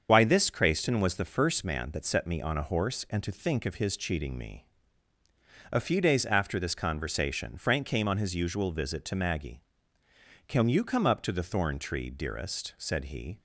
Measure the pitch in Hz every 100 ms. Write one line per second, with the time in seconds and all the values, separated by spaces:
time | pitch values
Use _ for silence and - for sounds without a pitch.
0 | - 110 113 190 - - 85 80 - 117
1 | 95 - 95 - 156 - 92 67 64 82
2 | - 87 82 80 78 78 76 85 104 -
3 | - 104 104 - 175 131 - - 101 -
4 | - 82 71 64 55 50 _ _ _ _
5 | _ _ _ _ _ - - 120 - 175
6 | 180 131 110 101 98 98 85 - 85 76
7 | 78 - 71 - 57 - - 135 135 117
8 | 104 98 101 87 85 98 95 80 69 78
9 | - 95 90 80 67 60 _ _ _ _
10 | _ _ - - - 127 113 147 233 254
11 | 165 113 - 90 87 101 82 69 - 71
12 | 62 67 69 53 - - - - - 76
13 | 69 69 64 101